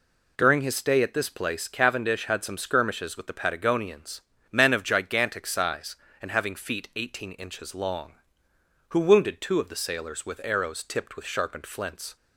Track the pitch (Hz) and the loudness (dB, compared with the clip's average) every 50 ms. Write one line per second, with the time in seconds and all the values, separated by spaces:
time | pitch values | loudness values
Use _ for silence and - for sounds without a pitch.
0 | _ _ _ _ _ _ _ - 123 131 143 147 135 135 123 - - 143 135 135 | _ _ _ _ _ _ _ 4 6 6 6 6 2 -2 -4 -2 2 4 4 4
1 | 120 110 - - 143 - _ - 92 85 82 82 - - - - 127 127 123 127 | 4 2 0 -4 -4 -4 _ -4 -4 -4 -2 -4 -8 -10 2 4 4 4 4 2
2 | 117 113 113 - - - 110 104 - - 101 92 - - - 127 120 110 98 - | 0 0 -2 -2 0 -2 -2 -2 -2 -8 -8 -8 -4 0 2 2 2 2 -2 -4
3 | 87 82 - - - - - - - 92 85 82 - 117 120 117 107 92 78 73 | -6 -8 -8 -10 -12 -12 -12 -4 -4 -4 -4 0 0 0 0 0 -2 -6 -10 -14
4 | - - - - _ _ _ _ _ _ - 120 131 135 127 107 92 - 107 98 | -12 -14 -14 -14 _ _ _ _ _ _ 4 6 6 6 6 2 2 2 2 2
5 | 95 - - 113 120 110 - 90 - - - 101 90 85 73 73 - - - _ | 2 2 0 0 0 0 -2 -10 -8 -4 0 0 0 0 0 -4 -10 -14 -14 _
6 | _ _ _ _ - 95 101 110 104 101 95 - - - 120 98 - - _ 110 | _ _ _ _ -10 -2 -2 -2 -2 -2 -8 -8 -6 -6 -6 -6 -6 -10 _ -10
7 | 117 123 - - 101 95 92 - 95 92 - - 80 - - 92 95 95 92 82 | -10 -8 -10 -12 -12 -12 -10 -12 -12 -12 -12 -12 -12 -12 -8 -4 -4 -2 -4 -4
8 | 73 76 - _ _ _ _ _ _ _ _ _ _ _ _ _ _ _ - 170 | -8 -12 -18 _ _ _ _ _ _ _ _ _ _ _ _ _ _ _ 0 2
9 | 165 170 202 208 - 107 87 _ - - 190 170 - - - - - - 85 82 | 8 8 8 8 8 2 -4 _ -4 0 0 0 0 -2 -6 -6 -4 -4 -4 -4
10 | 80 80 78 - - 95 87 - - 113 107 101 92 82 80 - - _ - 117 | -4 -6 -8 -8 -8 -8 -10 -6 -2 0 0 0 0 -2 -4 -8 -10 _ -4 -4
11 | - - - - - - - 107 87 85 - 82 - - - - 101 87 80 - | -4 -4 -14 -12 -10 -4 -2 -2 -2 -2 -4 -12 -14 -12 -8 -6 -6 -6 -6 -10
12 | - - - _ _ _ _ | -14 -14 -14 _ _ _ _